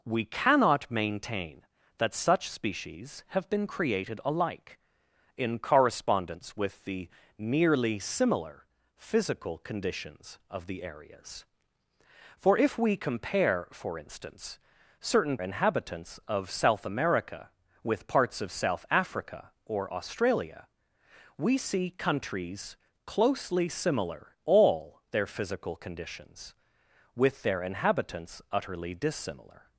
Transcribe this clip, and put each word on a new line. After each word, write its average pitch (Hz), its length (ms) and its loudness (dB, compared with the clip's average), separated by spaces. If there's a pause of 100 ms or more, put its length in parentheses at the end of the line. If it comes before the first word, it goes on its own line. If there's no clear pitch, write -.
We 113 200 0
cannot 240 640 4
maintain 104 760 -4 (340)
that 113 160 0
such - 340 2
species 92 760 -8
have 190 240 -4
been 202 160 -2
created 107 580 -2
alike, 156 540 -4 (580)
in 117 220 -2
correspondence 101 1000 4
with 101 280 -2
the 92 220 -6 (300)
nearly 123 640 2
similar 95 680 0 (300)
physical 113 640 -2
conditions 92 800 -6 (100)
of 92 160 -8
the 92 160 -6
areas; 76 640 -14 (920)
for 190 220 4
if 269 220 2
we 220 180 2
compare, 120 760 0
for 85 280 -8
instance, - 580 -14 (440)
certain 151 380 2
inhabitants 98 800 -2
of 98 300 -4
South 113 360 2
America 113 640 -2 (320)
with 110 240 -2
parts - 340 2
of 98 100 -4
South - 400 -2
Africa - 640 -2 (140)
or 98 260 -2
Australia, 90 760 -2 (680)
we 240 220 2
see 185 320 -2
countries 101 880 -4 (260)
closely 202 640 0
similar 101 760 -2
all 127 580 4 (100)
their 104 140 2
physical 92 500 -6
conditions, - 760 -12 (640)
with 131 280 2
their 95 200 2
inhabitants 98 880 -2
utterly 90 420 -4
dissimilar. 67 760 -8 (100)